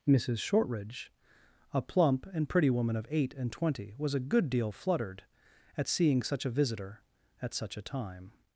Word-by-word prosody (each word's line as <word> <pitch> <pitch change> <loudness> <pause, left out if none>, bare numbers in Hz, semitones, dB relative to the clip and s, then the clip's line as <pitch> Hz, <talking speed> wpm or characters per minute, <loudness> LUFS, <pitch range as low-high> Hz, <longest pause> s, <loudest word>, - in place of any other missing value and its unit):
Missus 125 -4 +4
Shortridge, 120 - 0 0.6
a - - +2
plump 140 -8 +3
and 155 -3 -1
pretty 160 -7 +5
woman 120 -2 +1
of 110 -1 -3
eight 150 -3 0
and 125 -3 -3
twenty, 130 -12 -3
was 145 -1 -1
a - - +2
good 145 - +2
deal 120 -4 0
fluttered 105 - -2 0.5
at - - -1
seeing 145 -8 +4
such 135 +2 -2
a 135 - -1
visitor 115 -6 -1 0.4
at - - -6
such - - -4
a 105 - -8
time. 95 -6 -8
130 Hz, 175 wpm, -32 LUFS, 110-145 Hz, 0.6 s, pretty